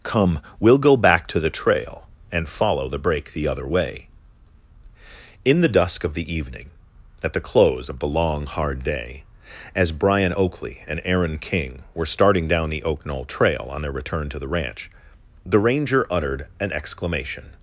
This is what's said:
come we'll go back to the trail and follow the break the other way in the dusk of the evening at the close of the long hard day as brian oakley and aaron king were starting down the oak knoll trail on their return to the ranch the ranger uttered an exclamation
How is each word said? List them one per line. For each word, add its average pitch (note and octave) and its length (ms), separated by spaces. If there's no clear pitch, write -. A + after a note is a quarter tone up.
come F2+ 360
we'll A#2+ 200
go C#3 180
back F2+ 300
to - 120
the D#2 120
trail - 560
and E2 180
follow D2 400
the C2+ 80
break D2+ 360
the D2+ 140
other C2+ 200
way E2+ 400
in D3+ 160
the E3 60
dusk F2+ 360
of D#2+ 120
the E2 180
evening C#2 380
at F2+ 100
the E2 80
close D#2 460
of - 120
the D#2 80
long D2 400
hard C#2 360
day C2 420
as F2+ 160
brian G2 420
oakley - 540
and D2 160
aaron F2+ 340
king C#2 460
were E2 100
starting F#2+ 420
down D#2+ 220
the D#2 140
oak D#2 220
knoll C2+ 200
trail D2+ 440
on C#2+ 120
their D2 100
return C#2+ 380
to C#2+ 100
the C#2 80
ranch C#2 420
the G2 140
ranger B2+ 500
uttered C#2+ 380
an G2 100
exclamation D2 920